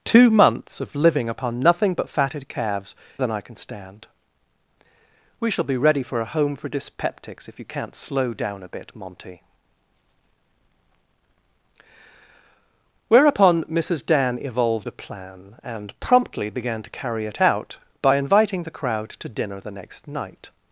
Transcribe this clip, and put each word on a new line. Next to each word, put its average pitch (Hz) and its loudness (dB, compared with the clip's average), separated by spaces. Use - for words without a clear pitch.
Two 240 8
months 139 4
of - -8
living 143 4
upon 120 -4
nothing 175 4
but - -4
fatted 139 -2
calves 101 -4
than 120 -2
I 107 -4
can 113 -18
stand. 101 -14
We - -2
shall 165 -2
be 131 -2
ready 143 2
for 120 -4
a 113 -2
home 143 -2
for 139 -10
dyspeptics - -8
if - -16
you 117 -12
can't 120 -8
slow 131 -4
down 101 -6
a 90 -16
bit, - -12
Monty." 92 -14
Whereupon 208 6
Missus 160 -2
Dan 127 2
evolved 117 -2
a 120 -6
plan, 95 -16
and 110 -10
promptly 240 0
began 113 -4
to - -16
carry 113 -4
it 104 -8
out 123 0
by 135 4
inviting 180 2
the 165 -10
crowd 110 -4
to - -12
dinner 104 -6
the 107 -10
next - -12
night. 113 -10